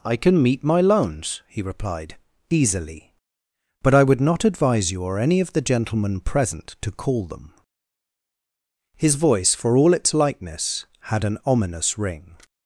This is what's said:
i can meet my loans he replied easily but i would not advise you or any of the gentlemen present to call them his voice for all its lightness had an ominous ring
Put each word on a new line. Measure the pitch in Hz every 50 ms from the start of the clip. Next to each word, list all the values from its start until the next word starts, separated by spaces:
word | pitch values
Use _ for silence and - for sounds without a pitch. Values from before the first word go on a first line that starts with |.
| _
i | 113 120
can | 117 - 185 185 170
meet | 127 120 135 - -
my | 147 165 180
loans | 180 190 214 214 151 87 76 78 80 - - - _
he | _ _ 110
replied | 95 95 - - - 95 85 80 80 - - - _ _ _ _ _ _
easily | 165 160 139 101 92 90 80 78 80 78 _ _ _ _ _ _ _ _ _ _ _ _ _ _ _ _ -
but | 135 131
i | 139 139
would | 135 135 120
not | 135 151 170 165 -
advise | 220 185 - 156 131 120 110 95 85
you | 95 90 90
or | 92 95 101
any | 117 151 180 185
of | 185 - -
the | 156
gentlemen | 123 - 131 117 113 - 113 110 104 101 98 92
present | - - - 143 131 - 82 78 - - - _
to | - 107
call | - - - 139 131 117 95
them | 80 69 - 65 80 _ _ _ _ _ _ _ _ _ _ _ _ _ _ _ _ _ _ _ _ _ _ _ _ _ _ _ _ _
his | - 156 156 143
voice | 139 170 156 117 95 90 - -
for | - - 117 120
all | 131 147 175 180
its | - - - -
lightness | 151 147 143 - _ 92 85 78 - - - - - - _ _ _ - -
had | 113 107 101
an | 104 107 - _
ominous | 139 131 120 101 90 85 82 - - - 107
ring | 104 95 85 76 - - - - - _ _ _ _